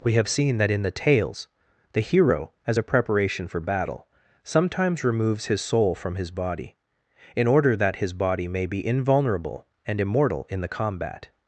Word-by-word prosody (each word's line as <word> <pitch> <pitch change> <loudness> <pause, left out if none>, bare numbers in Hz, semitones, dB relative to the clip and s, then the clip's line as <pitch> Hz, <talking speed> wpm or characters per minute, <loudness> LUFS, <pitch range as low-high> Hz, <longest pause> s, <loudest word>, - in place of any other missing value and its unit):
We 120 - +2
have 115 -2 +3
seen 140 +2 +1
that 105 -1 +3
in 100 -1 0
the 95 -2 -1
tales 145 +9 +1 0.5
the 110 - +2
hero, 180 - +3
as 115 0 +1
a 115 - +3
preparation 105 -7 +1
for 90 -2 -5
battle, 95 +3 -4 0.4
sometimes 175 0 +1
removes 110 -3 0
his 105 -4 +1
soul 105 -5 +2
from 95 -1 -7
his 90 -3 -5
body, 90 -1 -6 0.6
in 120 0 +2
order 135 -1 +5
that 100 -2 +1
his 95 -4 -4
body 95 -1 -1
may 95 +1 -3
be 95 +1 -5
invulnerable 130 - +1 0.2
and 105 -1 -3
immortal 120 +8 +1
in 95 -1 -4
the 90 - -5
combat. 105 -4 -6
105 Hz, 180 wpm, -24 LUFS, 95-125 Hz, 0.6 s, order